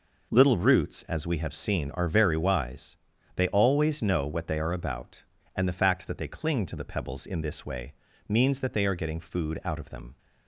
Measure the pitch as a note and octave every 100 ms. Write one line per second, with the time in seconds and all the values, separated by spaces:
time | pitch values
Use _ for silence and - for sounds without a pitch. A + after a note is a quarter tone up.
0 | _ _ _ A2 C#3 G2 G#2+ A2+ D2+ -
1 | - E2 E2 E2+ D#2 - - F#2+ C#2+ -
2 | E2+ G2 G2+ D#2+ F2 F2 B1+ - - -
3 | _ _ _ - F#2 G2+ A#2+ C#3+ D3+ D3
4 | G#2 E2+ C#2+ E2 E2 D#2 D#2+ F2 D#2+ A#1+
5 | - - _ _ _ - F#2 F2 F#2+ F2+
6 | - E2+ D2+ - D#3 C#3 F#2+ D2+ C#2 D2+
7 | B1+ C2+ - F2 D#2 - - B1+ A#1+ _
8 | _ _ - A2 C3 C3+ B2+ A2 G2 F2+
9 | D#2+ E2 - F2 D#2 D#2+ F2+ D2 C#2+ A#1+
10 | A#1 - _ _